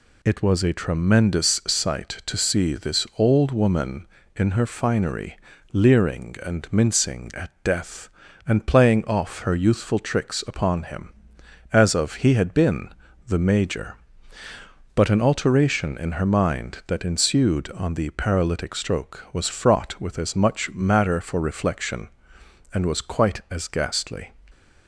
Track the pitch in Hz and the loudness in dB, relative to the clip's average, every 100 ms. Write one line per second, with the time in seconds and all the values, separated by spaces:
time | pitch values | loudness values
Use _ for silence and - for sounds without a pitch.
0 | _ _ 107 - 101 90 90 80 - 82 | _ _ -2 0 2 2 0 -2 -4 0
1 | 87 110 107 90 80 - - - 95 69 | 4 4 4 2 0 -2 -4 -4 -2 -4
2 | - - - - - 104 87 69 76 - | -8 -12 -8 -4 0 2 0 -2 -4 -4
3 | - - 113 139 139 120 104 85 65 67 | -4 0 4 4 2 2 2 2 -2 -8
4 | - _ _ - 98 98 120 - 120 117 | -16 _ _ -2 0 0 -2 -2 0 0
5 | 87 57 50 - - - _ 98 117 127 | 0 -4 -10 -14 -20 -20 _ 2 6 6
6 | 85 64 60 62 90 85 - 98 113 - | 4 -2 -12 -12 -8 -8 0 2 2 2
7 | - 62 62 - 87 _ - 90 85 - | -4 -6 -12 -12 -14 _ -2 -2 -4 -18
8 | - _ - - - 110 - 131 120 110 | -20 _ -20 -14 0 0 4 6 6 4
9 | - 104 85 - - 87 98 113 - 110 | 0 -2 -2 -6 -4 2 2 2 -2 -4
10 | - 101 - - - - 95 87 - - | -2 -4 -4 -10 -10 -4 -2 -2 -6 -14
11 | - - - - - - - 110 107 87 | -16 -20 -20 -20 -20 -20 0 4 4 4
12 | 76 - 131 123 90 147 156 71 - - | -2 0 2 4 2 2 2 0 -8 -20
13 | - _ - 90 92 104 92 - 55 - | -20 _ -4 0 2 2 0 -4 -10 -16
14 | _ - - - - - - _ - - | _ -20 -20 -20 -20 -20 -20 _ -6 0
15 | 104 107 123 143 135 131 143 - 80 65 | 2 4 2 2 2 4 2 0 -6 -4
16 | 82 82 95 101 90 65 58 - - 85 | -6 0 2 4 2 0 -6 -14 -6 -4
17 | 90 85 - 139 123 76 - - 90 82 | -4 -2 0 2 2 2 -4 -6 -4 -4
18 | 76 - 107 95 85 85 76 - - 82 | -4 -4 0 2 0 -2 -6 -10 -4 -4
19 | - - - 87 - - 123 104 - - | -4 -18 -10 -8 -6 0 2 2 0 -10
20 | - - 80 98 107 - - 90 95 104 | -8 -6 -4 0 0 0 -10 -4 2 2
21 | 98 85 - 90 78 - 90 - - 62 | 2 -2 -2 -2 -2 -2 -4 -4 -8 -8
22 | - _ _ - - _ - 98 90 78 | -12 _ _ -20 -20 _ -8 -2 -2 -2
23 | - - 110 - _ 87 - - 73 - | -6 0 0 0 _ -10 -6 -4 -4 -4
24 | - - - - - - _ _ | -8 -12 -14 -20 -20 -20 _ _